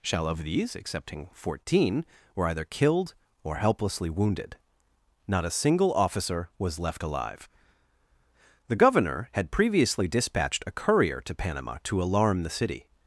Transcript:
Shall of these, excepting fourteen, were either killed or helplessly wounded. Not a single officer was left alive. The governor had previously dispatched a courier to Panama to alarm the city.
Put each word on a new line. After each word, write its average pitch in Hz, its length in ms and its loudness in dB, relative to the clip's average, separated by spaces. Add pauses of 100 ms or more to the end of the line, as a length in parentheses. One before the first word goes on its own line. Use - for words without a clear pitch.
Shall 82 260 -2
of 80 160 -2
these, 143 320 -2
excepting - 560 -10
fourteen, 123 720 0 (300)
were 90 120 0
either 80 180 -2
killed 165 480 0 (300)
or 76 140 -4
helplessly 104 520 0
wounded. 95 460 -2 (720)
Not 92 180 0
a 85 60 -2
single 175 420 2
officer 90 640 0
was 85 220 -2
left 85 240 -4
alive. 65 440 -6 (1200)
The 120 80 0
governor 110 580 4
had 92 200 -2
previously 185 560 2
dispatched 80 600 -2
a - 40 -8
courier 113 500 2
to - 120 -10
Panama 65 500 -6
to 95 180 -2
alarm 95 420 2
the 80 60 -4
city. 80 380 -4 (180)